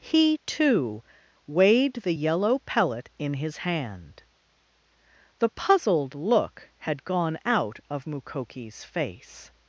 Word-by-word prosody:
He, 315 Hz, -1 st, +4 dB
too, 140 Hz, -, +1 dB, 0.4 s
weighed 210 Hz, -, +5 dB
the 200 Hz, -8 st, -2 dB
yellow 165 Hz, -, +1 dB
pellet 120 Hz, -, -1 dB
in 145 Hz, -1 st, -3 dB
his 150 Hz, +3 st, -5 dB
hand. 115 Hz, -, -5 dB, 1.2 s
The 230 Hz, -, +3 dB
puzzled 195 Hz, -, +2 dB
look 185 Hz, +12 st, 0 dB
had 150 Hz, -3 st, -5 dB
gone 170 Hz, -3 st, -1 dB
out 215 Hz, -, 0 dB
of 145 Hz, -2 st, -6 dB
Mukoki's 130 Hz, -6 st, -9 dB
face. -, -, -7 dB
160 Hz, 110 wpm, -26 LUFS, 140-230 Hz, 1.2 s, weighed